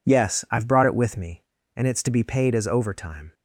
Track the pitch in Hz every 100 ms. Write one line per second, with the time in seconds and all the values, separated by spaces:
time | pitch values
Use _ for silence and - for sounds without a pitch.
0 | - 131 104 - - 117 117 131 131 -
1 | 117 101 85 85 _ _ _ - 127 120
2 | - 120 110 135 131 117 104 120 104 95
3 | 85 76 78 _